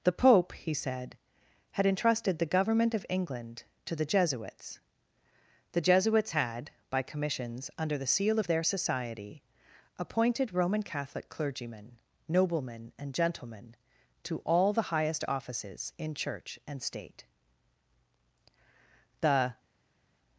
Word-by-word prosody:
The 180 Hz, -, +5 dB
Pope, 195 Hz, -2 st, +7 dB
he 160 Hz, -, -4 dB
said, 130 Hz, -3 st, -4 dB, 0.6 s
had 195 Hz, -, +1 dB
entrusted 195 Hz, -2 st, +3 dB
the 170 Hz, -, +2 dB
government 225 Hz, +7 st, +3 dB
of 210 Hz, -, -3 dB
England 125 Hz, -11 st, -4 dB, 0.2 s
to 165 Hz, -, -3 dB
the 155 Hz, -1 st, -1 dB
Jesuits. 155 Hz, -, -1 dB, 0.9 s
The 175 Hz, -, +2 dB
Jesuits 210 Hz, +5 st, +5 dB
had, 120 Hz, -3 st, -1 dB, 0.2 s
by 130 Hz, 0 st, +1 dB
commissions 130 Hz, -3 st, -4 dB
under 155 Hz, -2 st, -1 dB
the 135 Hz, -1 st, -6 dB
seal 215 Hz, +8 st, +4 dB
of 215 Hz, -, +2 dB
their 165 Hz, -1 st, +1 dB
society, 120 Hz, -, -2 dB, 0.6 s
appointed 235 Hz, +1 st, +1 dB
Roman 180 Hz, +4 st, +1 dB
Catholic 140 Hz, -8 st, -7 dB
clergymen, 120 Hz, -6 st, -6 dB, 0.3 s
noblemen, 155 Hz, -10 st, 0 dB
and 140 Hz, -2 st, -8 dB
gentlemen, 120 Hz, -9 st, -3 dB, 0.5 s
to -, -, -4 dB
all 180 Hz, +5 st, +3 dB
the 225 Hz, -, 0 dB
highest 155 Hz, -1 st, 0 dB
offices 125 Hz, -8 st, -5 dB
in 155 Hz, -1 st, -5 dB
Church -, -, -6 dB
and 140 Hz, -3 st, -8 dB
State. -, -, -7 dB, 2.0 s
The 135 Hz, -5 st, +3 dB
155 Hz, 120 wpm, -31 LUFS, 130-185 Hz, 2.0 s, Pope